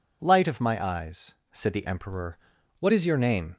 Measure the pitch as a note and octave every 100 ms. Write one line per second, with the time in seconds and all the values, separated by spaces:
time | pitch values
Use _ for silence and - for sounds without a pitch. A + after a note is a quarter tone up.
0 | _ _ D#3+ F#3+ E3+ B2 A#2+ G#2+ F#2+ F2
1 | D#2+ E2+ - _ _ - G#2+ G2 - F#2
2 | - F#2 F2 - _ _ _ _ F#3+ A3
3 | E3+ D3 B2 G#2 D#2+